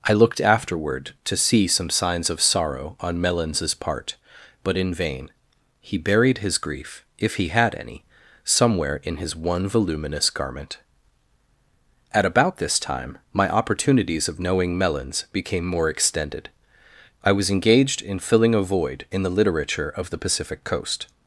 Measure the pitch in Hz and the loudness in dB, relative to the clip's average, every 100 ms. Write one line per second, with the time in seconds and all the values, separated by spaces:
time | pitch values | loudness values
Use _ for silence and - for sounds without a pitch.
0 | - 107 113 - 104 113 - 85 76 65 | 2 6 6 6 4 4 0 -6 -4 -6
1 | - - - 101 - 117 92 - 90 - | -10 -12 -6 -2 2 2 2 0 -2 -2
2 | 90 87 80 80 - 95 80 65 67 - | 0 -2 -2 0 2 2 0 -4 -10 -8
3 | 87 85 87 87 80 76 82 - - 67 | -4 0 0 0 -2 -4 -4 -4 -4 -6
4 | - - _ - - _ 98 92 92 87 | -8 -14 _ -20 -20 _ -2 0 -2 -2
5 | 82 65 64 _ _ _ _ _ - 92 | -4 -4 -12 _ _ _ _ _ -8 -4
6 | 78 104 127 123 101 - 78 69 - - | 2 4 4 2 -2 -4 -4 -8 -12 -18
7 | _ _ 107 - 87 110 117 - 73 - | _ _ -4 -2 0 2 0 -2 -12 -14
8 | _ _ _ _ - - 120 95 71 71 | _ _ _ _ -2 4 4 4 0 -2
9 | - 82 85 80 85 87 95 113 92 78 | -6 -6 -6 -4 -2 0 2 2 0 -2
10 | 78 71 - - 69 65 69 - _ _ | -4 -2 -2 -2 -6 -8 -14 -16 _ _
11 | _ _ _ _ _ _ _ _ _ _ | _ _ _ _ _ _ _ _ _ _
12 | _ 107 98 117 170 - 73 - - 65 | _ 2 4 4 2 0 -2 -2 -2 -6
13 | 65 69 _ 98 98 101 - 107 - 131 | -8 -14 _ 0 2 0 0 -2 2 2
14 | 87 80 - 82 90 92 90 87 92 71 | 2 -2 -4 -4 0 0 0 0 0 -2
15 | 67 - - 98 - 92 87 85 80 78 | -6 -8 -6 -6 -4 -4 -2 0 0 0
16 | - 80 73 - - _ _ _ _ - | -2 -2 -6 -8 -14 _ _ _ _ -20
17 | - _ 98 101 95 98 104 120 135 - | -20 _ 2 2 2 2 6 6 6 -2
18 | - 95 - 113 113 110 95 95 71 - | -6 -8 2 4 4 2 2 0 -2 -6
19 | - 98 95 92 104 80 71 - 73 - | -6 -2 0 2 2 2 -2 -4 -6 -6
20 | 76 - - - - 80 - - - - | -8 -6 -4 -4 -6 -10 -6 -6 -4 -8
21 | - _ | -10 _